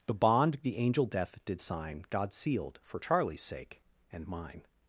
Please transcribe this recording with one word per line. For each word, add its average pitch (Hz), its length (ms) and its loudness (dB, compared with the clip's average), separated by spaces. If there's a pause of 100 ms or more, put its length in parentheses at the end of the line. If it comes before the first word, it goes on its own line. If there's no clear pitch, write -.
The 131 60 0
bond 123 500 6
the 120 140 -2
angel 123 280 2
Death 95 400 -4
did 92 160 -2
sign, 80 500 -2
God 98 240 -2
sealed 98 500 0
for - 160 -10
Charlie's 117 440 0
sake, - 400 -4 (300)
and - 160 -10
mine. 82 360 -10 (260)